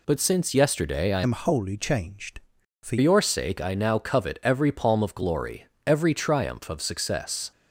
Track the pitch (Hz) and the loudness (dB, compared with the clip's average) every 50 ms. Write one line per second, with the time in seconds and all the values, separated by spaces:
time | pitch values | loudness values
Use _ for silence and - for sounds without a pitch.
0 | _ - - - - - 185 185 165 - - 131 143 139 - - 90 76 80 69 | _ 0 0 0 2 2 2 2 0 2 4 4 4 4 4 -2 -2 -2 0 0
1 | 87 104 98 92 92 123 113 - - - 165 123 98 95 101 104 - - 156 110 | 0 0 2 2 2 0 0 0 0 0 2 2 0 -2 -6 -6 -2 -2 -2 -2
2 | 85 87 101 - - - _ - - _ _ _ _ _ _ _ - - 123 117 | -2 -6 -12 -14 -16 -14 _ -18 -20 _ _ _ _ _ _ _ -8 -4 0 2
3 | 135 160 190 208 196 - - - 64 80 95 - - 92 95 98 107 110 110 107 | 4 6 6 4 4 2 -2 -2 -2 -4 -4 -2 -2 -2 -2 0 2 2 2 0
4 | - - - 131 - - - - - 123 131 131 151 147 139 - - 117 110 110 | 0 0 0 0 0 0 -8 -2 0 0 2 2 2 0 0 2 2 2 4 4
5 | 107 98 - - 92 90 82 73 60 58 57 - - _ _ _ _ - 156 151 | 2 -2 -2 -4 -2 -2 -2 -2 -4 -6 -10 -14 -18 _ _ _ _ 0 2 2
6 | 165 165 143 - - - 151 139 104 62 62 - - - 82 78 - - 87 - | 2 0 0 0 0 0 0 0 0 -4 -6 -8 -8 -10 -8 -6 -6 -6 -6 -6
7 | - - 101 71 - - - - - - _ _ _ _ | -4 -4 -4 -4 -4 -6 -8 -8 -8 -10 _ _ _ _